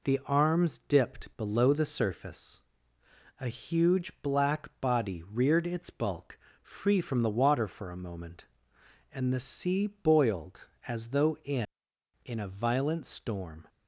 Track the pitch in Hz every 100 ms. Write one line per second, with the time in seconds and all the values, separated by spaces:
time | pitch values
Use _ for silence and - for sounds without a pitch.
0 | - 135 - 143 156 165 175 - _ 143
1 | 120 - - - 104 110 127 147 151 -
2 | 104 - 90 - - - _ _ _ _
3 | _ - - _ 127 - - 165 170 185
4 | 175 _ 143 139 143 147 - _ 131 120
5 | 101 87 90 110 131 165 170 175 - _
6 | 110 85 _ - _ _ _ - 202 202
7 | - 127 113 107 139 143 104 - 95 90
8 | 90 85 85 85 - _ _ _ - _
9 | _ 135 127 127 - - 180 190 202 -
10 | 156 156 127 92 78 - - _ - 117
11 | 113 139 156 156 139 135 107 _ _ _
12 | _ _ - 117 98 98 117 127 143 165
13 | 135 - - 101 87 78 78 _